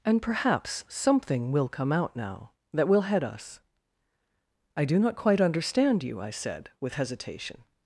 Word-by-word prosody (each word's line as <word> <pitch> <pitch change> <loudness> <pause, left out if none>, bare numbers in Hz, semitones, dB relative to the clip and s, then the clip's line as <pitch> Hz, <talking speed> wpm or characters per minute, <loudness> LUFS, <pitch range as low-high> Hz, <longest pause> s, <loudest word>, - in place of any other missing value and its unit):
And 225 +1 +3
perhaps 225 -1 0
something 145 - +1
will 140 -3 +2
come 135 +2 -3
out 165 -1 0
now 110 0 -9 0.2
that 155 +2 +2
will 200 +1 +6
head 195 -1 0
us." - - -9 1.2
"I 150 - +1
do 160 +5 +2
not 230 +3 +3
quite 200 -2 +3
understand 190 - +3
you," 125 - -7
I 105 +2 -8
said, - - -7
with 130 -2 -6
hesitation. 130 -3 -7
165 Hz, 160 wpm, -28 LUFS, 130-205 Hz, 1.2 s, will